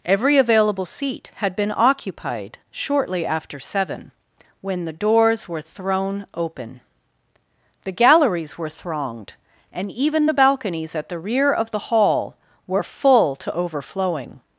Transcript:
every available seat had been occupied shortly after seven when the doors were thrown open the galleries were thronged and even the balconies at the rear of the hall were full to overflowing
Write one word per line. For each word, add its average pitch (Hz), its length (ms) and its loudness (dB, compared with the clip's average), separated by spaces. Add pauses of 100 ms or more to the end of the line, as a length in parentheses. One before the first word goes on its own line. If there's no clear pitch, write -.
every 220 360 2
available 214 480 2
seat - 480 -8
had 190 200 -2
been 208 200 0
occupied 151 800 -2 (140)
shortly 185 520 -2
after 151 360 -4
seven 170 540 -6 (460)
when 180 260 -4
the 160 80 -6
doors 226 540 2
were 165 140 -6
thrown 196 720 -4
open 123 480 -6 (1000)
the 196 80 -6
galleries 220 680 4
were 160 120 -4
thronged 139 680 -6 (380)
and 196 180 -6
even 302 380 2
the 302 80 2
balconies 233 640 0
at 151 100 -4
the 175 120 -8
rear 247 340 0
of - 180 -2
the 208 160 -6
hall 156 500 2 (300)
were 185 160 -2
full 208 540 4
to - 160 -8
overflowing 160 880 -4 (180)